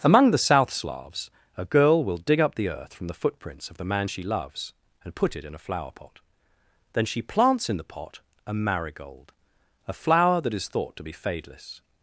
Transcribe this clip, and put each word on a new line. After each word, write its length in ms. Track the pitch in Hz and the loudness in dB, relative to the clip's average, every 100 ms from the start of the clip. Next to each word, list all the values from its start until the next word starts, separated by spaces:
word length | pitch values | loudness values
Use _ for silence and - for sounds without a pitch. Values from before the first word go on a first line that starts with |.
Among 280 | 151 220 269 | 8 8 8
the 80 | 160 | 4
South 340 | - 139 131 | 4 4 4
Slavs 560 | - 80 65 67 - - _ _ - | -4 -8 -10 -12 -14 -16 _ _ -10
a 80 | |
girl 380 | 92 147 147 165 | 0 4 6 4
will 140 | 113 85 | 2 -4
dig 220 | 110 151 | 0 2
up 160 | 151 | 2
the 140 | - 98 | -2 -4
earth 220 | 71 69 | -6 -12
from 140 | - | -10
the 80 | 87 | -10
footprints 560 | 85 143 _ - 69 - | -2 -4 _ -14 -14 -16
of 80 | 82 | -10
the 80 | |
man 220 | 90 101 98 | -4 -2 -2
she 160 | - | -6
loves 500 | 90 107 69 - - _ _ _ | -4 -4 -6 -12 -14 _ _ _
and 100 | 92 | -16
put 220 | - 190 78 | -2 -2 -2
it 80 | |
in 100 | 73 | -12
a 40 | 76 | -14
flower 340 | - 90 67 | -6 -6 -6
pot. 280 | - 71 - _ _ _ _ _ _ _ | -14 -20 -20 _ _ _ _ _ _ _
Then 100 | 117 | -4
she 180 | 113 120 | -2 -4
plants 460 | - 202 254 254 - | -4 2 2 2 -2
in 80 | 92 | -6
the 80 | |
pot 360 | - 73 78 - _ _ - | -6 -12 -14 -16 _ _ -8
a 80 | |
marigold, 800 | 107 104 92 80 76 69 65 67 _ _ _ _ _ - | -4 -2 -2 -4 -12 -16 -16 -20 _ _ _ _ _ -12
a 60 | |
flower 480 | - - 165 180 175 | -6 0 4 4 2
that 140 | 139 | 0
is 140 | 104 - | -4 -4
thought 280 | 117 - - | -4 -6 -10
to 80 | |
be 80 | 80 | -14
fadeless. 680 | - 101 85 73 71 - - _ _ | -8 -6 -6 -10 -20 -20 -20 _ _